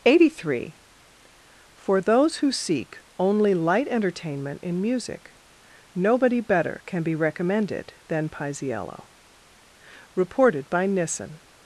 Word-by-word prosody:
Eighty 315 +3 +7
three, - - -5 1.0
"For 195 -1 +1
those 260 - +4
who 290 -2 +2
seek 245 - -3 0.2
only 200 +2 +4
light 180 - +2
entertainment 165 - -4
in 175 +1 -3
music 235 +2 -4 0.6
nobody 245 +6 +3
better 200 -8 0
can 175 -3 -3
be 165 0 -1
recommended 180 +6 -2
than 155 -2 -2
Paisiello." 140 - -8 1.1
(Reported 185 - +2
by 180 +2 +2
Nissen. 170 -4 -3
185 Hz, 110 wpm, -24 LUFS, 165-230 Hz, 1.1 s, Eighty